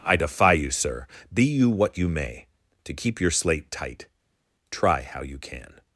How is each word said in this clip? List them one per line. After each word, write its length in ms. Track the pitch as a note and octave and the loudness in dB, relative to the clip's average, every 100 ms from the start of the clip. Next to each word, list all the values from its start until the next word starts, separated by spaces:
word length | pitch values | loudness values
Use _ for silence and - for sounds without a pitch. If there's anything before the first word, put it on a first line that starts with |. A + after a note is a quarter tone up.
I 120 | F2 | 2
defy 380 | F2+ D#2 - F#2+ | 0 0 4 4
you, 180 | E2 C#2+ | 4 0
sir, 360 | - D2 A#1+ - - - | -2 -2 -4 -12 -20 -4
be 100 | F#2+ | 2
you 260 | C3+ C#3+ B2 | 2 4 2
what 300 | G#2 G#2 - | 4 0 0
you 120 | F2 | -2
may, 380 | D#2+ B1+ C#2 _ _ _ _ | -2 -6 -10 _ _ _ _
to 80 | - | -12
keep 260 | - A#2+ A2 | -6 -6 0
your 120 | F2 | 0
slate 400 | - F2 D#2+ - | 0 0 -2 -4
tight, 360 | - C2 A#1+ - _ _ _ _ _ _ | -10 -10 -12 -20 _ _ _ _ _ _
try 300 | - G2 C#2 | 0 2 2
how 200 | C2 C2 | -4 -12
you 160 | C2+ C#2 | -10 -12
can." 420 | - B1+ G1+ G1+ _ | -14 -16 -18 -20 _